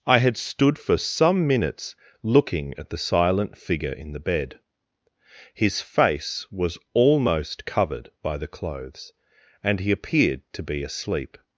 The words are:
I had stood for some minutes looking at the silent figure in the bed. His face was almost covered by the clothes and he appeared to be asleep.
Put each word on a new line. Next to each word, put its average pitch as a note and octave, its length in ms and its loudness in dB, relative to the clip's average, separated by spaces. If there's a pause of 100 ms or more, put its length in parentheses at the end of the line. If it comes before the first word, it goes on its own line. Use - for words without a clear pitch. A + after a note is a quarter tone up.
I C3 120 6
had B2+ 180 2
stood - 420 0
for - 180 2
some F3 480 2
minutes B2 500 0 (280)
looking A2 540 2
at - 120 -12
the E2+ 80 -6
silent F#2 600 2
figure D2+ 340 -2
in D2 220 -10
the C#2+ 60 -8
bed. D#2 400 -4 (960)
His - 280 0
face - 720 -2
was F2+ 260 -2 (160)
almost A#2+ 720 2
covered D2 460 -4 (120)
by D2+ 140 -4
the D2 100 -8
clothes C#2 680 -10 (500)
and G2+ 180 0
he G2+ 100 0
appeared G2 520 0 (100)
to F2+ 100 -10
be D2+ 200 -4
asleep. C#2+ 540 -6 (200)